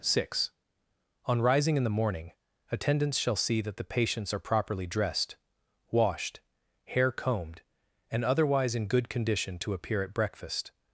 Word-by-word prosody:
Six, - - +2 0.8
On 120 -2 +2
rising 145 +5 +5
in 135 - +2
the 115 - +1
morning, 105 -6 -1 0.4
Attendants 145 -1 +2
shall 120 - +1
see 110 +2 +2
that 105 -2 -7
the - - -5
patients 115 -4 -1
are 105 - -2
properly 105 -4 -1
dressed, 90 0 0 0.5
washed, 110 -8 +1 0.5
hair 130 +1 +3
combed, 100 -11 -3 0.5
and 115 +1 0
otherwise 135 -2 +3
in 110 -3 -1
good 125 +3 +1
condition 110 -6 -1
to 100 +3 -3
appear 95 +2 -2
at 95 +2 -10
breakfast. 110 -2 -3
115 Hz, 150 wpm, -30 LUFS, 100-125 Hz, 0.8 s, rising